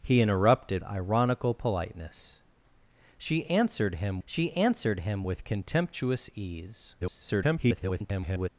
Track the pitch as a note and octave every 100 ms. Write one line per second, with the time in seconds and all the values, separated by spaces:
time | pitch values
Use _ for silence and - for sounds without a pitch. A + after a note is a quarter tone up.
0 | - B2 G#2+ G2 G#2 B2+ - F#2+ - G2+
1 | F#2 A2+ B2 B2 B2 A#2 A#2+ F#2 E2+ F2
2 | D#2+ - - - _ _ _ _ _ _
3 | - - - D#3+ - F3+ A#3 - G2 E2
4 | G2+ F#2+ - - E3 E3+ A3 A#3 A3+ F#2
5 | F2 G2 F#2+ F2+ - G#2 - D#3+ F3 -
6 | B2+ B2+ - - F#2+ E2+ E2+ A2 - -
7 | F#2 - - G#2 A#2 D#3+ B2 F#2+ G2 F#2
8 | G2+ G2 F2+ F#2 F#2